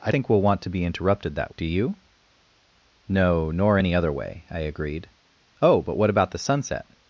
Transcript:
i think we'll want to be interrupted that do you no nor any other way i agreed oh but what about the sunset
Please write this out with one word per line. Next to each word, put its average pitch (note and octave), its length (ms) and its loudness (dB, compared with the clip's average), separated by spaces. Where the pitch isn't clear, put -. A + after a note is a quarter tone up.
i A2 100 -2
think C3+ 180 0
we'll G#2 140 4
want G2+ 200 2
to G2 80 -8
be F2+ 140 -2
interrupted F2 520 -2
that - 220 -6
do E2+ 80 -6
you G2 300 -2
no F2 440 2
nor G2 260 2
any F#2 200 2
other E2+ 180 2
way B1 380 -10
i E2+ 80 -8
agreed D#2 500 -6
oh C#3+ 180 4
but D#2 160 -4
what G#2 140 4
about G2 200 2
the - 80 -10
sunset - 460 -4